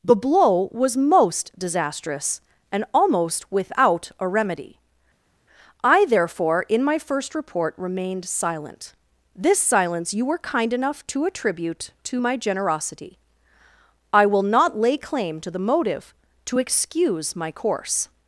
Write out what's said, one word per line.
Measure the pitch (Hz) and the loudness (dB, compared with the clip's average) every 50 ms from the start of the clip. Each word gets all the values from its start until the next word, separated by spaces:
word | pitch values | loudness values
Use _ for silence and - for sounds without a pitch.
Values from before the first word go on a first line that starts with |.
| - | 4
The | - 240 | 4 2
blow | 196 214 269 311 392 359 240 185 175 190 - | 2 4 0 4 4 4 4 4 2 0 -2
was | - 226 254 262 226 | -2 -2 -2 0 0
most | 269 269 285 349 370 247 175 165 - - - _ - | 0 2 4 6 6 6 4 0 -6 -8 -10 _ -10
disastrous, | 185 175 160 175 156 147 151 - - 160 143 147 - - - - _ _ _ _ _ _ | -8 -4 -2 -2 -2 -2 -6 -8 -8 -8 -8 -4 -4 -6 -6 -6 _ _ _ _ _ _
and | - 202 214 _ | -4 -4 -4 _
almost | - 277 381 392 254 180 170 165 - - - _ | 2 2 4 4 4 2 2 0 -2 -8 -8 _
without | 190 196 185 - - - 262 220 170 170 - - - _ | -2 -2 -2 -2 2 2 4 4 4 0 -4 -14 -8 _
a | 190 | -4
remedy. | 185 185 220 220 196 170 147 - - - _ _ _ _ _ _ _ _ _ _ _ _ _ _ _ _ _ - - _ _ | -2 0 0 0 -2 -4 -8 -10 -16 -20 _ _ _ _ _ _ _ _ _ _ _ _ _ _ _ _ _ -20 -20 _ _
I | - 247 302 392 415 | 2 4 6 6 6
therefore, | 294 226 190 170 170 - - 175 160 160 175 - - | 6 4 2 2 0 -2 -2 0 0 0 0 0 0
in | 214 233 269 | 0 0 2
my | 285 302 320 | 0 -2 -2
first | - - 277 277 262 - - | -2 -4 -4 -4 -4 -6 -8
report, | 311 - - - 175 165 156 - - | -8 -10 -6 -4 -4 -4 -4 -4 -6
remained | 185 185 185 185 185 185 190 185 175 | -8 -6 -6 -4 -4 -4 -6 -6 -6
silent. | - - - - 170 165 156 147 - - _ - - _ _ _ _ _ _ _ _ _ | -8 -6 -4 -4 -4 -4 -6 -10 -14 -16 _ -20 -20 _ _ _ _ _ _ _ _ _
This | 180 196 330 403 - | -2 2 2 2 2
silence | - - 247 202 180 175 170 170 170 - | 2 2 2 2 2 0 -2 -4 -4 -4
you | - 208 247 | -4 -4 -2
were | 269 330 339 - - | -2 -4 -4 -6 -4
kind | - 240 226 233 240 | -2 -2 0 0 -2
enough | 247 262 277 294 - - - | -2 -2 -4 -4 -6 -12 -8
to | - 277 302 | -4 -4 -4
attribute | - - - - 220 180 165 170 165 165 _ - - _ _ _ | -4 -4 -2 -4 -4 -2 -2 -6 -6 -6 _ -12 -16 _ _ _
to | - - 247 | -6 -4 -2
my | 240 240 262 | -2 -2 -2
generosity. | 254 - 214 190 190 196 180 156 156 - - 151 - 165 175 - _ _ _ _ _ _ _ _ _ _ _ _ _ _ _ _ _ _ _ | -2 -2 -4 -2 0 0 -2 -2 -2 -4 -8 -10 -12 -16 -18 -18 _ _ _ _ _ _ _ _ _ _ _ _ _ _ _ _ _ _ _
I | - 208 208 | 6 6 6
will | 202 202 196 | 6 4 4
not | 196 202 220 254 320 349 - | 2 4 4 4 4 4 2
lay | 214 220 240 285 | 0 0 0 0
claim | 294 - - - 269 202 165 156 160 | -2 -4 -6 -4 -4 -4 -4 -6 -8
to | - 185 | -10 -8
the | 165 185 | -6 -4
motive | 190 220 277 339 240 208 156 - - - _ _ _ _ _ _ _ | -2 0 0 0 0 -2 -4 -6 -8 -16 _ _ _ _ _ _ _
to | - 247 | -4 -2
excuse | 254 254 - - - - _ - 320 359 294 185 160 156 - - | -2 -2 0 -2 -2 -2 _ 0 0 0 2 0 -2 -4 -8 -6
my | 175 165 160 | -6 -8 -8
course. | - - - 214 160 - - - - - - _ _ _ _ | -8 -4 -2 -2 -2 -2 -4 -6 -6 -6 -6 _ _ _ _